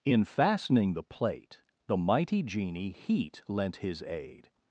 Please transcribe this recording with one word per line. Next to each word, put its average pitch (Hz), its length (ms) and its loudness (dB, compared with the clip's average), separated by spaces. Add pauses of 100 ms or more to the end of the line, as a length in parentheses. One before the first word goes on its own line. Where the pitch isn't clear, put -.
In 117 200 4
fastening 135 680 2
the 82 100 -6
plate, - 580 -6 (240)
the 107 100 0
mighty 123 460 2
genie 95 480 -4
Heat 110 580 -4
lent 101 300 -2
his 87 240 -6
aid. 73 480 -10 (200)